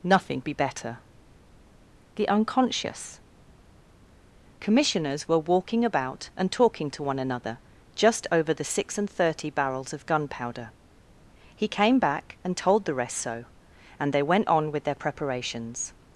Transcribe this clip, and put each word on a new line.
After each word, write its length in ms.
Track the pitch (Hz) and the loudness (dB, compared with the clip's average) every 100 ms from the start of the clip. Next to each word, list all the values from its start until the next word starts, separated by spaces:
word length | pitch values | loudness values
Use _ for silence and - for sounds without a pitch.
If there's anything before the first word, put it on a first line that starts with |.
Nothing 380 | 175 190 - 135 | 4 2 4 -6
be 100 | 151 | -6
better. 460 | 147 139 - 120 117 - - - - - - - - - - - - | -2 -2 -2 -10 -12 -18 -20 -20 -20 -20 -20 -20 -20 -20 -20 -16 -4
The 120 | 214 | 2
unconscious 920 | 208 220 - 254 - - - - - - - - - - - - - - - - - - - | 2 2 2 2 0 -6 -8 -14 -16 -20 -20 -20 -20 -20 -20 -20 -20 -20 -20 -20 -20 -20 -8
Commissioners 680 | - 233 294 185 147 147 - | 2 4 4 0 -2 -4 0
were 100 | 165 | 0
walking 460 | 156 180 - 226 | 4 2 2 0
about 460 | 240 147 131 - - | 2 0 -2 -8 -14
and 160 | - 185 | -4 -2
talking 400 | - 233 - 147 | 4 2 4 -8
to 140 | - | -4
one 160 | 143 135 | -4 -2
another, 380 | 131 123 113 120 - - - | -2 -4 -6 -10 -16 -20 -14
just 320 | - 214 226 - | 4 4 4 0
over 200 | 165 156 | 2 2
the 120 | 151 | -2
six 340 | - - - - | -2 -4 -4 -4
and 100 | 202 | -4
thirty 400 | - 170 156 151 | 0 0 0 -4
barrels 440 | 143 135 131 131 | -2 -2 -2 -8
of 140 | 151 - | -12 0
gunpowder. 680 | 156 147 - 120 120 113 - - - - - - - - | 0 0 -6 -8 -8 -14 -18 -20 -20 -20 -20 -20 -20 -20
He 140 | - 214 | -6 -4
came 320 | - 208 262 | 2 4 6
back 360 | 175 147 - - | 2 0 -8 -10
and 140 | 185 180 | -6 0
told 280 | 185 214 | 2 2
the 100 | 196 | 2
rest 220 | 131 120 - | -4 -4 -6
so, 280 | 123 117 120 - - - - - | -6 -8 -12 -20 -20 -20 -20 -4
and 140 | 143 | 0
they 120 | 143 | 2
went 240 | 143 185 - | 4 2 4
on 240 | 160 151 | 2 2
with 100 | 147 | -4
their 120 | 147 139 | -4 -4
preparations. 960 | 151 - 147 127 120 117 117 120 - - - | -6 -4 -4 -4 -6 -8 -10 -10 -10 -12 -20